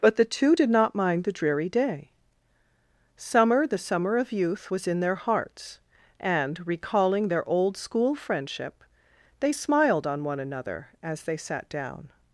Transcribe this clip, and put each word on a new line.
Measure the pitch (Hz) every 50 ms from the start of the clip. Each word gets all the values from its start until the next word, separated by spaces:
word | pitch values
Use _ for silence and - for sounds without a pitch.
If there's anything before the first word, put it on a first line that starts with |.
But | - 220 226
the | - 233
two | - - - 269 285 330
did | 339 311 233
not | 226 220 220 - -
mind | 208 190 180 175 175 180
the | 214
dreary | 185 - 165 147 147 147 160
day. | 185 - 233 262 269 175 143 147 _ _ _ _ _ _ _ _ _ _ _ _ _ _ _ _ _ _ _ _ _ _
Summer | _ - - - 233 226 226 233 269 311
the | 285 -
summer | 180 - - 196 175 175 190 220
of | 240 254 -
youth | 226 202 180 165 190 - - -
was | 190 185 -
in | 180 170 180
their | 180 180 190
hearts, | 180 - 233 220 180 - - _ - - - - _ _ _ _ _ _ _ _ _
and, | - 185 180 156 139 139 165 175 175
recalling | 170 175 165 - - - 208 190 190 196 202 214 196
their | 170 165 - -
old | 175 180 185 196 190
school | - - - - 226 240 262 294
friendship, | 285 - - 208 151 139 139 - - 131 139 _ _ - _ _ _ _ _ _ _ _ _ _ _
they | - 285
smiled | 294 - - - 294 294 311 277 190 156 151
on | 151 143 143 147
one | 147 143 139
another | 135 139 139 131 123 - 87 80 - - _ _
as | - 165 156 151
they | - - 160
sat | 156 - - 160 - - _
down. | - 147 139 123 - - 151 - _ _ _ _